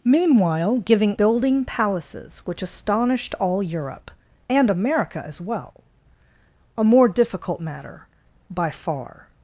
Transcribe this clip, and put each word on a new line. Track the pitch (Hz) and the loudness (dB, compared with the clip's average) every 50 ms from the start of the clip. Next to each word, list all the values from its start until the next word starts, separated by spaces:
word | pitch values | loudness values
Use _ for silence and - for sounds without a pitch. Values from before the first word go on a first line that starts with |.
| _ | _
Meanwhile | 240 262 330 359 339 277 220 185 165 160 160 165 196 247 254 | 4 4 4 4 4 4 4 4 2 0 0 0 0 0 -2
giving | 190 - 226 202 214 208 202 | 4 4 4 4 4 0 2
building | - 208 214 226 240 240 269 269 269 254 | 2 2 2 4 2 2 2 2 0 0
palaces, | - - - 220 208 196 175 - - - 95 67 - - - _ | -4 -2 -2 -2 0 -2 -4 -6 -10 -16 -16 -16 -16 -18 -12 _
which | - 170 - | -10 -8 -8
astonished | - - - - - - 202 220 240 247 254 240 - - - | -8 -10 -10 -6 -2 -2 0 0 0 0 0 -2 -4 -8 -6
all | - 196 180 180 196 202 | -4 -2 -2 -2 -2 -4
Europe, | 165 165 165 143 135 - - _ - - _ _ _ _ _ _ | -4 -6 -6 -8 -8 -12 -14 _ -20 -20 _ _ _ _ _ _
and | - 254 277 269 214 | -2 0 2 2 2
America | 185 175 202 262 320 285 185 - - 156 - | 0 0 0 0 0 -2 -2 -4 -8 -12 -12
as | - 143 - | -12 -12 -12
well, | 170 196 240 180 - - _ _ _ _ _ _ _ _ _ _ _ _ _ _ _ _ _ _ _ _ _ | -8 -6 -6 -8 -8 -12 _ _ _ _ _ _ _ _ _ _ _ _ _ _ _ _ _ _ _ _ _
a | - 220 | 2 4
more | 220 233 262 254 233 | 6 8 6 6 6
difficult | 170 240 240 - - 170 - - 165 - | 4 2 0 0 0 -8 -6 -6 -6 -6
matter | 165 160 143 143 139 - - 151 - _ _ _ _ _ _ _ _ _ | -6 -10 -10 -12 -14 -16 -18 -18 -20 _ _ _ _ _ _ _ _ _
by | 180 180 170 156 | -6 -4 -4 -4
far. | - - - 180 151 139 120 - - - - _ _ _ | -4 -6 -6 -6 -6 -6 -8 -12 -16 -20 -20 _ _ _